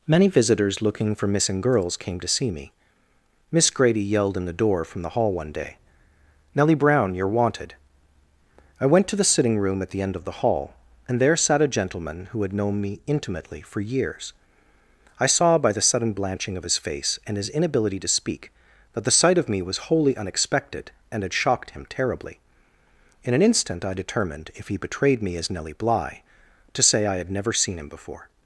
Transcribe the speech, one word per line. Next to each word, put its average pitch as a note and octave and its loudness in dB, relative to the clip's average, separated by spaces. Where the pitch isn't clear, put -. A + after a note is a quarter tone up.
Many F3 6
visitors G#2+ 4
looking G#2+ 0
for G#2+ -2
missing G2 0
girls G2+ 2
came F#2 -8
to F2+ -8
see - -2
me. C#2+ -10
Miss D#3+ 4
Grady A#2 2
yelled G2+ 0
in F2+ -4
the E2+ -8
door G2 2
from F2 -10
the E2 -8
hall A2+ 0
one D#2+ -6
day: D2 -8
"Nellie D3+ 4
Brown, C#3 4
you're F#2 -2
wanted." A2+ 0
I C3 2
went F3+ 6
to - -2
the G3 0
sitting A#2 4
room G2 0
at - -8
the G2 -4
end F#2+ -2
of F2 -10
the - -8
hall, E2 0
and B2 0
there D3+ 4
sat D3 2
a D3+ 4
gentleman F#2 -4
who A2+ -4
had G2 -2
known G2+ -2
me G2+ -6
intimately F#2 -6
for - -8
years. G#2+ -4
I C3+ 2
saw E3+ 6
by B2+ 4
the G#2 0
sudden A#2 2
blanching F#2+ -4
of E2+ -8
his E2+ -2
face - -6
and G#2 -4
his G2+ -6
inability C3 0
to - -6
speak - -4
that G#2+ -6
the B2 2
sight F3 6
of D3+ 0
me G2 0
was F2+ -8
wholly D3+ 2
unexpected - -4
and A2 -4
had F#2 -6
shocked - -2
him C#2+ -14
terribly. G#2 -6
In B2 0
an D#3 4
instant G#3 0
I F#2+ -4
determined, F2+ -4
if - -14
he G2+ -2
betrayed C3+ 0
me F#2 -4
as E2 -6
Nellie D#2+ -8
Bly, A2 -2
to - -2
say A2 4
I G2 -2
had F2 -8
never G2+ -4
seen - -2
him D2 -12
before. D2 -16